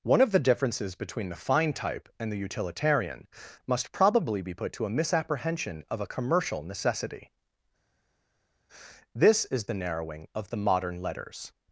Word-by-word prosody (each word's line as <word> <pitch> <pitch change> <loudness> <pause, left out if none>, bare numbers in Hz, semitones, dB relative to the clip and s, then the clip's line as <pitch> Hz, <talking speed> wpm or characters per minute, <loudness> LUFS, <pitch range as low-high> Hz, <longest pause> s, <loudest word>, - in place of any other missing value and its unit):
One - - +6
of 260 -4 +6
the 190 - +5
differences 120 -7 +1
between 95 0 -6
the 85 0 -10
fine 150 +3 +3
type - - -5
and 115 -2 -4
the 105 - -4
utilitarian 95 - -1 0.4
must 125 -1 0
probably 190 - +4
be 90 -1 -8
put - - -5
to 115 - -4
a - - -4
misapprehension 160 - -1
of - - -4
a - - -5
commercial 170 +9 0
necessity: - - -3 1.8
this 220 0 +7
is 120 -6 -2
the 100 - -3
narrowing 80 -3 -5
of 105 -2 -6
the 115 - -4
modern 90 -3 +1
letters. 90 - -7
110 Hz, 155 wpm, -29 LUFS, 90-150 Hz, 1.8 s, this